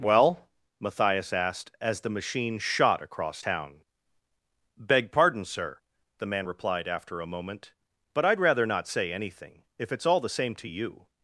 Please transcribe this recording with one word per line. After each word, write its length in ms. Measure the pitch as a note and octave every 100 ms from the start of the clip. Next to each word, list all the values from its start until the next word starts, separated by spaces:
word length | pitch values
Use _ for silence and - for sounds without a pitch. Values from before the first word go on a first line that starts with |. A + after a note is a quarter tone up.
"Well?" 480 | G#2+ A2 D3 F3 _ _ _ _
Matthias 520 | G2+ - G#2 F#2+ F2+
asked 440 | F#2 F2+ F2+ - _
as 220 | A2+ G#2+
the 80 | A2+
machine 480 | G#2 - C3 A#2 A2
shot 460 | - - C3 F#2+
across 400 | D2+ - D#2+ -
town. 420 | G#2+ F2 D2 D2 _ _ _ _ _ _ _ _ _ _
"Beg 340 | A2 C3 A#2+
pardon, 320 | D3 E3+ A#2
sir," 380 | F#2 - D#2+ - _ _ _ _
the 80 | G2+
man 200 | G2
replied 440 | F2+ F2+ G#2 F2+ F2
after 320 | E2+ - F2
a 120 | E2+
moment 400 | F2 F#2 G#2 - _ _ _ _
"but 120 | D3
I'd 160 | F3 G#3
rather 260 | F3 B2 A2+
not 220 | G2 -
say 240 | A#2+ F2+
anything, 500 | F#2 G#2 - - - _ -
if 140 | -
it's 120 | C3
all 140 | E3 F3+
the 100 | B2+
same 280 | - B2+ A2
to 120 | F2
you." 380 | E2+ A2+ - _ _